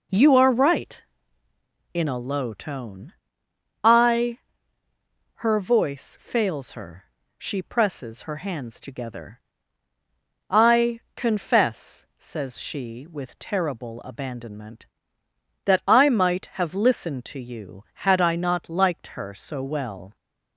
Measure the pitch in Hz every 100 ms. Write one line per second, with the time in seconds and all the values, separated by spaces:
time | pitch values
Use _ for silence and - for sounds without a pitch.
0 | _ 190 294 262 262 240 285 302 120 -
1 | _ _ _ _ _ _ _ _ _ 170
2 | 156 123 123 143 123 107 - 139 117 95
3 | 120 _ _ _ _ _ _ _ 226 233
4 | 240 233 240 233 _ _ _ _ _ _
5 | _ _ _ _ 226 214 190 240 156 139
6 | - - - 240 202 151 131 120 90 90
7 | _ _ _ _ - 196 - - 202 -
8 | 117 113 - 151 196 165 120 - - 131
9 | 117 104 78 117 _ _ _ _ _ _
10 | _ _ _ _ _ 202 233 233 240 233
11 | _ - 240 214 - 226 135 - - -
12 | _ _ - 160 139 - - 147 120 117
13 | 156 156 131 - - 202 160 131 117 113
14 | - 120 135 123 117 104 107 - - _
15 | _ _ _ _ _ _ - 190 - 233
16 | 294 226 180 180 - - 165 180 233 247
17 | 165 135 - 139 120 117 98 98 _ _
18 | 196 185 175 170 180 175 - 170 190 170
19 | - - 101 98 - 143 135 147 123 95
20 | 95 _ _ _ _